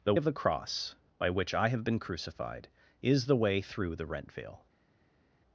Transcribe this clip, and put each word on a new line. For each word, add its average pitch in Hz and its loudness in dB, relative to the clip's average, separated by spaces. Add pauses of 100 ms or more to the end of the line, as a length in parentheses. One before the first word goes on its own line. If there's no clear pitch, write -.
The 104 4
of 127 4
the 147 2
cross,' - -2 (240)
by 90 2
which 90 0
I 95 4
have 117 0
been 113 2
crucified,' 60 -8 (320)
is 127 2
the 139 4
way 101 2
through 87 -4
the 80 -4
rent 73 -8
veil. - -12 (920)